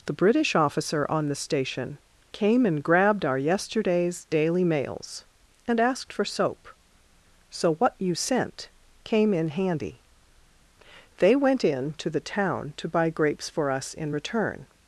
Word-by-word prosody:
The - - -3
British 225 - +3
officer 155 -1 +1
on 155 -1 0
the 140 - -2
station 135 0 -4 0.3
came 225 +4 +3
and 155 -8 0
grabbed 195 +5 +4
our 130 - +1
yesterday's 175 +2 -1
'Daily 160 +3 +1
Mails,' 165 -4 -3 0.4
and 235 -1 +1
asked 250 +3 0
for 205 - -2
soap, - - -3 0.8
so 170 -4 0
what - - +2
you 180 -3 -1
sent 250 - -2 0.3
came 215 -2 +3
in 165 -2 -1
handy. 180 -2 -4 1.2
They 180 +7 +6
went 265 -2 +3
in 140 +1 0
to 175 - -4
the 155 -3 -2
town 170 -7 -3
to - - -7
buy 165 -1 +1
grapes 155 -2 -1
for 155 -4 -2
us 135 0 -4
in 150 -2 -6
return. 180 +10 -3
170 Hz, 150 wpm, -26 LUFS, 150-205 Hz, 1.2 s, They